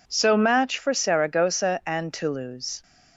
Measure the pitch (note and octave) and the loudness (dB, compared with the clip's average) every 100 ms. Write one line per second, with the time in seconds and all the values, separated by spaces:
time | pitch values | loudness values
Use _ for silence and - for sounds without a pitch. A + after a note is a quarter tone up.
0 | _ - A3 G#3+ A3 B3 C4 - - B3 | _ 0 4 4 4 2 2 -2 -2 -2
1 | - E3 D3+ E3 F3+ F3 F#3+ F3+ - D#3+ | 0 2 2 2 0 0 -2 -2 -4 -4
2 | E3 - D#3 C#3 B2+ B2 C3 - _ _ | -6 -4 -4 -4 -8 -10 -12 -12 _ _
3 | _ | _